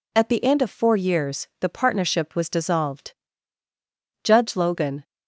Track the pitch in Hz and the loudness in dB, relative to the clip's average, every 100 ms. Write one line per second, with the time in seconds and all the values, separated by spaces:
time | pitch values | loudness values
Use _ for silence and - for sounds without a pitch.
0 | _ 220 226 233 254 294 262 - 233 220 | _ 0 2 0 2 0 0 0 0 2
1 | 185 175 139 139 - _ 143 - 254 220 | 0 0 -2 -8 -12 _ -6 -2 -2 0
2 | 175 170 151 170 165 170 160 165 151 139 | -2 -2 -4 -4 -2 -4 -2 -2 -2 -8
3 | - _ _ _ _ _ _ _ _ _ | -18 _ _ _ _ _ _ _ _ _
4 | _ _ 208 220 226 185 175 175 147 139 | _ _ 4 4 4 -2 -2 0 -4 -4
5 | - _ | -14 _